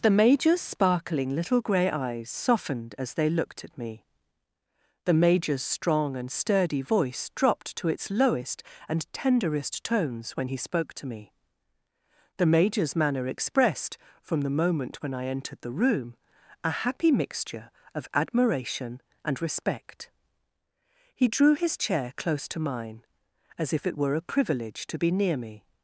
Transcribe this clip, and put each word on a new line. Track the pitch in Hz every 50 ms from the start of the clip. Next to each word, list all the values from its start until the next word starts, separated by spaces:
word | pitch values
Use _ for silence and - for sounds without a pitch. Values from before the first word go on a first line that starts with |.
The | - 220
Major's | 196 202 214 240 277 269 - 311 339 349
sparkling | - - - _ 202 185 180 170 - - 170 143 135 131 135
little | 156 170 - 254 247
gray | 226 - 202 180 180
eyes | 180 - 147 131 123 120 117 113
softened | - - - - - 240 - - - 139 117 117 117 -
as | - 131 120 -
they | - 156 156
looked | 165 170 - _ - - -
at | 165 _
me; | - 120 113 110 104 _ _ _ _ _ _ _ _ _ _ _ _ _ _ _ _ _ _ _ _ _
the | 180 165
Major's | 156 175 170 175 180 170 - 143 131
strong | - - - - - 175 156 151 151 143 135
and | 127 123 127
sturdy | - - - - 202 196 185 170 156 135
voice | 135 - 226 208 147 127 120 - - - _
dropped | - 277 247 - _ - - -
to | - -
its | 165 - - - -
lowest | 196 214 269 254 170 123 - - - - - - - - - -
and | 165 165 - _ -
tenderest | - - 269 254 240 214 165 151 147 139 - - - _
tones | - 233 220 170 135 120 113 113 -
when | - - 135
he | 127 135
spoke | 127 - - - 170 160 - -
to | - -
me; | 131 117 107 104 _ _ _ _ _ _ _ _ _ _ _ _ _ _ _ _ _ _ _ _ _ _
the | - 185
Major's | 160 160 160 175 214 - 226 170 143 -
manner | 165 156 147 139 135 127
expressed, | 127 131 - - - _ 269 262 202 135 - - - - _ _ - _ _
from | _ - 175 147
the | 139 139 139
moment | 147 165 180 175 147 131 - - -
when | - 139 131
I | 127 127
entered | 131 135 135 131 - - _
the | - 123 123 156 226
room, | 269 233 147 120 120 120 _ _ _ _ _ _ _ - _ -
a | 165 151 - -
happy | 240 269 _ - 330
mixture | 294 185 143 _ - - - - - 110 113 - _ _ _ - _
of | 151 143 - -
admiration | - 156 - - 240 254 240 170 131 120 - - - 127 120 120 123 _ _ _ _ _
and | 156 139 -
respect. | 165 160 - - _ 196 139 110 _ - - _ - _ _ _ _ _ _ _ _ _ _ _ _ _ _ _ _ _ _ _ _ _ _
He | _ 254
drew | 220 - - 285 294 302
his | 285 349 330 -
chair | - - - 196 147 127 123 -
close | - - 175 156 143 - - -
to | 170
mine, | 156 147 131 120 113 113 110 113 _ _ _ _ _ _ _ _ _ _ -
as | - 165 135 170
if | 143 -
it | 185 -
were | 143 143 139 143
a | 160 - -
privilege | - 277 247 - 147 123 117 110 - - -
to | - -
be | 143 170 170
near | 180 196 202 185 156
me. | 127 120 110 107 104 _ _ _ _